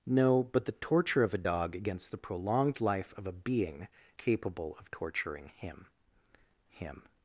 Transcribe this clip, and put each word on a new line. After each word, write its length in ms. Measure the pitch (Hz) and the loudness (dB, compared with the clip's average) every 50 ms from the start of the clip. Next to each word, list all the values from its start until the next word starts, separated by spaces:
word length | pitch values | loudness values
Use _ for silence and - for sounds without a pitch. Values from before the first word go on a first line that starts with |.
| _ | _
No, 380 | - 127 131 131 131 127 127 123 | 4 4 6 6 6 6 4 2
but 220 | 123 - 131 117 | 2 0 0 0
the 60 | - | 0
torture 520 | - _ - - 156 170 170 - - 139 117 | -8 _ -2 2 2 2 4 4 4 4 4
of 100 | 101 - | 4 2
a 100 | 95 | 0
dog 340 | 87 87 87 85 85 85 85 | 0 0 2 2 0 -2 -4
against 360 | 90 104 107 92 90 - - | -4 -4 -4 -4 -4 -6 -10
the 60 | - | -10
prolonged 640 | 90 - - 95 87 92 101 113 127 139 147 139 - | -12 -8 -6 -6 -4 0 2 2 4 4 2 2 2
life 340 | 117 104 101 95 92 - - | 0 2 2 0 -4 -8 -12
of 100 | - 98 | -8 -8
a 40 | 95 | -8
being 560 | 90 92 - 127 131 117 95 82 73 71 92 - _ - - _ _ | -8 -6 -4 0 2 2 0 0 -2 -10 -14 -14 _ -20 -20 _ _
capable 580 | - - 123 113 107 - 101 87 - 82 78 76 | -4 0 0 0 2 0 -4 -4 -4 -6 -6 -8
of 120 | - - - | -12 -14 -16
torturing 640 | - - 95 82 - - - 82 76 73 71 71 - | -8 -6 -6 -4 -4 -4 -4 -4 -8 -8 -12 -16 -14
him 320 | - - 87 - - 95 - _ _ _ _ _ _ _ _ - _ _ _ _ _ _ | -12 -10 -10 -10 -12 -20 -20 _ _ _ _ _ _ _ _ -20 _ _ _ _ _ _
him. 400 | _ _ - 90 76 69 - _ - _ _ | _ _ -12 -12 -12 -12 -14 _ -20 _ _